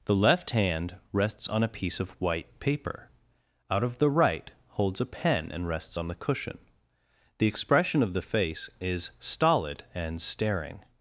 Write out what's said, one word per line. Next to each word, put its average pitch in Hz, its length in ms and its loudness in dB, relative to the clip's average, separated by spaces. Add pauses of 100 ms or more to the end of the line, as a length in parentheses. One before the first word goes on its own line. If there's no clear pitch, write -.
The 101 100 4
left 120 360 4
hand 90 460 0 (160)
rests 98 360 0
on 110 160 0
a 113 40 0
piece - 320 -6
of 92 120 -4 (100)
white 85 380 -2
paper; - 500 -4 (600)
out 98 140 2
of 120 140 -4
the 147 120 4
right 139 420 2 (180)
holds 98 320 0
a - 40 2
pen 87 460 -2
and 85 160 -4
rests 82 320 -4
on 85 100 -4
the 87 80 -6
cushion. - 440 -4 (800)
The 110 80 4
expression 147 560 2
of 95 100 0
the 90 80 0
face 87 480 -2 (100)
is 90 400 -4
stolid 104 640 0 (120)
and 82 260 -4
staring.' 92 600 -2 (180)